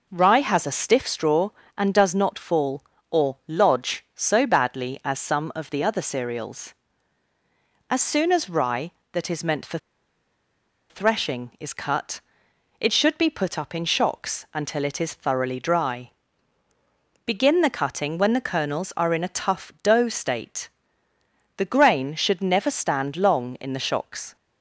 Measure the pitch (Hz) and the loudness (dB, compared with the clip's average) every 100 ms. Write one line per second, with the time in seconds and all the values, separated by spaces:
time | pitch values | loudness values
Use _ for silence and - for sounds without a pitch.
0 | _ 175 180 240 269 185 143 - - 254 | _ 4 6 6 4 0 0 -6 2 2
1 | - - 156 156 202 _ _ - 196 196 | 2 -2 2 2 2 _ _ -2 2 4
2 | 190 185 202 - - 165 139 139 _ _ | 4 4 0 -2 -2 0 0 -6 _ _
3 | _ 165 139 131 - 160 196 127 - - | _ 2 2 -2 -8 2 4 4 -2 -10
4 | _ - - 214 269 160 123 131 127 135 | _ -8 0 2 4 2 2 -2 -6 -6
5 | 139 135 - 147 156 156 151 139 180 220 | -6 -6 -2 -2 -2 -8 -6 -2 -2 -2
6 | - 135 120 120 107 - - _ _ _ | -4 -6 -4 -6 -8 -12 -18 _ _ _
7 | _ _ _ _ _ _ _ _ _ 254 | _ _ _ _ _ _ _ _ _ -4
8 | - 294 339 359 - 160 123 120 - _ | 0 0 2 2 2 0 0 -2 -6 _
9 | _ 175 160 165 165 147 - 165 _ _ | _ -6 -4 -4 -2 -4 -4 -8 _ _
10 | _ _ _ _ _ _ _ _ _ - | _ _ _ _ _ _ _ _ _ 0
11 | 208 226 - 123 123 _ 151 - - 143 | 0 0 -4 -6 -10 _ -12 -8 -4 -4
12 | - - _ _ _ _ _ _ 220 - | -4 -14 _ _ _ _ _ _ 0 2
13 | 302 - 330 - 185 - 147 165 170 - | 0 2 -2 0 -4 -2 -6 -6 -4 0
14 | 208 - - - - 151 147 147 143 - | 0 -2 -10 -10 -8 -8 -6 -4 -4 -2
15 | 165 - 143 131 127 127 143 170 143 123 | -6 -2 -2 0 -2 -4 0 0 0 -6
16 | 123 _ _ _ _ _ _ _ _ _ | -12 _ _ _ _ _ _ _ _ _
17 | _ _ - 202 269 339 302 - 139 - | _ _ -8 2 4 4 2 0 -4 -2
18 | 147 165 202 247 - 175 147 147 185 - | -4 0 2 0 -2 -2 -2 -4 -6 -2
19 | 170 165 175 - - 185 - _ 202 226 | 0 0 -2 -4 -2 -2 -6 _ 2 4
20 | 240 - - 120 - - - _ _ _ | 2 -2 -4 -4 -6 -12 -14 _ _ _
21 | _ _ _ _ _ - 190 262 285 151 | _ _ _ _ _ -4 0 6 6 4
22 | 131 156 - 185 190 180 196 - - 143 | -2 -4 -2 0 2 2 0 -2 -2 0
23 | 139 139 196 147 123 127 135 131 - 131 | -2 2 2 2 -2 -8 -6 -6 -2 -4
24 | - - - _ _ _ | -4 -14 -14 _ _ _